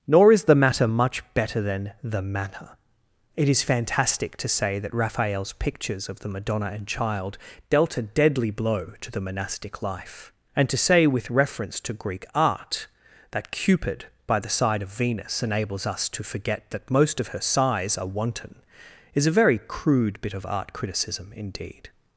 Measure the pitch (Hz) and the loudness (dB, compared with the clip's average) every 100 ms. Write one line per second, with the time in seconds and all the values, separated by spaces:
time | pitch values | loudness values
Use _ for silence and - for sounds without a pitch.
0 | - 156 208 220 - 143 131 - 117 113 | 8 8 10 8 8 6 6 4 2 4
1 | 127 - - - 110 117 101 98 101 - | 0 0 -4 -2 0 -2 -2 -2 -6 -8
2 | 113 104 95 98 98 - - - _ _ | -4 -4 -2 -4 -6 -10 -18 -20 _ _
3 | _ _ _ - 143 135 - 123 113 - | _ _ _ 0 2 2 2 0 0 0
4 | 127 - - - - - 104 98 104 117 | 0 -2 -6 -6 -6 -2 -2 -2 -4 -2
5 | 110 - 107 98 98 - 151 - - 95 | -2 0 -2 -2 -6 -4 -4 -4 -6 -6
6 | - 95 107 98 104 107 104 104 101 - | -8 -8 -8 -6 -4 -2 -2 -6 -8 -4
7 | 113 101 95 - - - _ 147 160 - | -2 -2 -6 -10 -20 -20 _ 2 4 -2
8 | 107 - 151 135 113 104 113 107 98 - | -4 2 4 4 -2 -2 -2 -2 -4 -14
9 | - 113 95 95 98 - 101 - 101 90 | -10 -6 -6 -6 -6 -8 -10 -6 -6 -6
10 | - - - _ _ - 135 131 - 175 | -12 -18 -20 _ _ 0 0 0 4 6
11 | 156 127 - 123 139 - 98 - - 107 | 6 2 0 0 0 -2 -8 -8 -8 -6
12 | 104 92 - 143 156 98 - - - _ | -6 -8 -6 0 0 0 -8 -10 -10 _
13 | _ - _ 107 - - - 185 - - | _ -20 _ -8 -8 -2 2 2 2 -6
14 | - _ - 110 101 - 117 107 98 98 | -12 _ -2 -2 0 0 0 0 -4 -2
15 | 123 110 - - 117 107 107 98 104 92 | -2 -2 -6 -4 -2 -2 -2 -4 -6 -4
16 | - - 104 98 110 104 _ 104 - 131 | -6 -6 -8 -6 -4 -6 _ -10 0 2
17 | 151 - 117 101 - - 131 107 98 92 | 4 2 -6 -6 -2 0 0 0 -4 -4
18 | 95 98 117 - - - _ - - - | -4 -2 -4 -4 -12 -20 _ -20 -20 -20
19 | _ 147 147 180 220 110 - - 160 135 | _ 0 2 4 4 2 -2 -2 2 4
20 | 110 95 107 98 95 98 - - 101 - | 2 -2 -6 -6 -6 -6 -6 -8 -6 -4
21 | - - 92 104 104 - 87 - - _ | -6 -8 -12 -10 -10 -10 -12 -14 -20 _
22 | _ | _